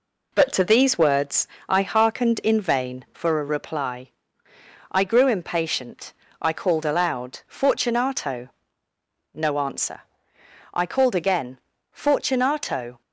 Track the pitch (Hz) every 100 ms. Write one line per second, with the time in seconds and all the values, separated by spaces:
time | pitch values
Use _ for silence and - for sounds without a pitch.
0 | _ _ _ - - - 180 233 262 -
1 | 151 139 143 - - - - 190 196 220
2 | 226 - 233 226 220 220 180 135 127 127
3 | - - 170 156 147 147 - 156 135 123
4 | 131 _ _ _ _ - - - - -
5 | 196 233 269 202 - 170 165 - 123 -
6 | - _ _ _ 160 160 190 160 151 160
7 | 175 127 127 - _ - 277 - 247 233
8 | 262 262 - 123 127 _ _ _ _ _
9 | _ _ _ 151 156 143 139 - - -
10 | _ _ _ _ - - - - 180 -
11 | 262 185 180 180 123 131 _ _ _ -
12 | 294 285 - 254 254 302 - 143 120 123
13 | _